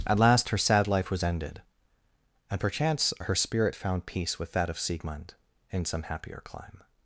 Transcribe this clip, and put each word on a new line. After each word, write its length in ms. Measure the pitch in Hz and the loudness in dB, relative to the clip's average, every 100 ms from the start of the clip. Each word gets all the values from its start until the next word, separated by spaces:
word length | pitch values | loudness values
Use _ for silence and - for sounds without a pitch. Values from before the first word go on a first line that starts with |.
| - | 2
At 120 | 104 | 6
last 300 | 113 120 - | 6 6 4
her 80 | 101 | 0
sad 300 | - 104 101 | 4 4 6
life 240 | 98 92 | 2 2
was 120 | 90 | 0
ended, 380 | 87 85 76 - _ _ _ _ _ _ _ _ _ | 0 0 -4 -10 _ _ _ _ _ _ _ _ _
and 100 | 98 | -2
perchance 540 | 104 - 156 151 - - | -2 0 0 0 -2 -2
her 160 | - | -2
spirit 400 | 92 - 113 110 | 0 0 2 0
found 320 | - 98 92 - | 0 -2 -2 -2
peace 320 | 95 85 - | -4 -4 -4
with 120 | 87 | -2
that 160 | 92 85 | 0 -2
of 100 | 82 | -2
Siegmund 560 | - 82 82 76 80 - _ _ _ | -4 -4 -6 -10 -12 -20 _ _ _
in 160 | 95 | -4
some 180 | 85 80 | -2 -4
happier 380 | 80 80 - - | -6 -8 -8 -14
clime. 400 | - - - 92 - _ | -12 -14 -14 -20 -20 _